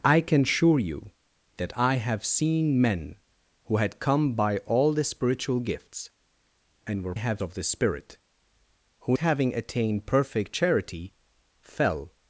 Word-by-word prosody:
I 150 +3 +7
can 155 -3 +3
assure 160 +3 +4
you, 80 - -6 0.5
that 90 +5 -6
I 125 +2 +3
have 110 -3 -3
seen 155 +1 +2
men 100 -11 0 0.5
who 110 - 0
had 105 -2 -1
come 140 -1 +2
by 105 -2 +1
all 135 +9 +2
the 150 0 0
spiritual 130 -1 -1
gifts 120 -3 -7 0.8
and 100 -3 -4
were 90 -1 -6
have 110 -1 -3
of 90 -2 -6
the - - -7
Spirit, - - -2 0.8
who, 125 +1 +1
having 145 -6 +1
attained 110 -3 -3
perfect 135 -5 0
charity, 95 - -1 0.5
fell. - - -2
125 Hz, 140 wpm, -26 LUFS, 105-140 Hz, 0.8 s, I